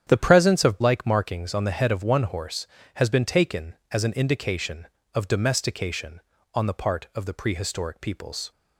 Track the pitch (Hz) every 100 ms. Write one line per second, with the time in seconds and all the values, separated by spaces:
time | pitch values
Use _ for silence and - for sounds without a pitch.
0 | - 127 - 180 180 185 123 98 120 127
1 | 117 107 - 87 87 104 101 90 123 98
2 | 104 139 113 85 78 - - - - -
3 | 120 131 120 180 175 85 82 - _ 110
4 | 113 120 135 147 - 92 - 80 85 _
5 | _ - 95 101 120 127 - - 92 -
6 | 76 85 _ _ _ 120 107 95 110 87
7 | - - 98 - 113 85 98 - 82 -
8 | 113 92 76 - - _ _